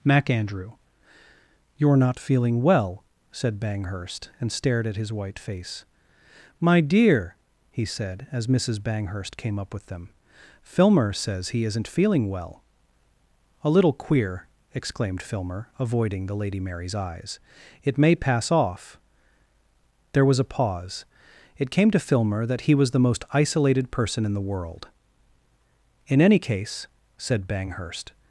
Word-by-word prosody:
MacAndrew" 115 Hz, -9 st, +2 dB, 1.1 s
"You're 145 Hz, -2 st, +5 dB
not 125 Hz, -1 st, +3 dB
feeling 120 Hz, -2 st, +1 dB
WELL?" 105 Hz, -, +3 dB, 0.3 s
said 115 Hz, -5 st, -4 dB
Banghurst, 100 Hz, -4 st, -7 dB
and 115 Hz, -3 st, -4 dB
stared 115 Hz, -1 st, 0 dB
at 110 Hz, -, -5 dB
his 110 Hz, +1 st, -6 dB
white 100 Hz, -2 st, -8 dB
face. 95 Hz, -5 st, -10 dB, 0.7 s
"My 175 Hz, 0 st, +6 dB
dear!" 150 Hz, -, +4 dB, 0.3 s
he 110 Hz, -, -4 dB
said, 100 Hz, +1 st, -7 dB
as 120 Hz, -1 st, -5 dB
Missus 120 Hz, -4 st, +1 dB
Banghurst 105 Hz, -2 st, -6 dB
came 105 Hz, -4 st, -5 dB
up 100 Hz, +2 st, -10 dB
with 100 Hz, -1 st, -12 dB
them, 90 Hz, -1 st, -13 dB, 0.5 s
"Filmer 175 Hz, -, +4 dB
says 95 Hz, -3 st, -4 dB
he 115 Hz, -2 st, -2 dB
isn't 110 Hz, 0 st, -3 dB
feeling 170 Hz, -, +2 dB
WELL." 90 Hz, -3 st, -10 dB, 1.0 s
"A 150 Hz, -, 0 dB
little 170 Hz, -2 st, +6 dB
queer," 95 Hz, -, -1 dB, 0.3 s
exclaimed 95 Hz, -1 st, -5 dB
Filmer, 95 Hz, +5 st, -8 dB
avoiding 115 Hz, -6 st, -2 dB
the 100 Hz, +2 st, -6 dB
Lady 100 Hz, -1 st, -5 dB
Mary's 90 Hz, +1 st, -7 dB
eyes. 95 Hz, -5 st, -8 dB, 0.4 s
"It 140 Hz, 0 st, -1 dB
may 160 Hz, +3 st, +7 dB
pass 130 Hz, -7 st, 0 dB
off" 150 Hz, -, 0 dB, 1.1 s
There 135 Hz, -, +6 dB
was 135 Hz, -1 st, +4 dB
a 135 Hz, -, +2 dB
pause. 95 Hz, -8 st, -4 dB, 0.5 s
It 140 Hz, -2 st, -2 dB
came 195 Hz, +10 st, +5 dB
to 200 Hz, -, +4 dB
Filmer 115 Hz, -4 st, 0 dB
that 125 Hz, -1 st, -2 dB
he 155 Hz, -, +4 dB
was 140 Hz, -2 st, +4 dB
the 130 Hz, -, +1 dB
most 125 Hz, -2 st, +3 dB
isolated 140 Hz, -3 st, +2 dB
person 110 Hz, -1 st, -2 dB
in 105 Hz, -, -2 dB
the 100 Hz, -, -3 dB
world. 95 Hz, -4 st, -8 dB, 1.2 s
"In 135 Hz, +2 st, +5 dB
any 200 Hz, +3 st, +8 dB
case," 105 Hz, -, -5 dB, 0.3 s
said 115 Hz, -7 st, -2 dB
Banghurst 95 Hz, -3 st, -8 dB
115 Hz, 140 wpm, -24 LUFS, 100-135 Hz, 1.2 s, any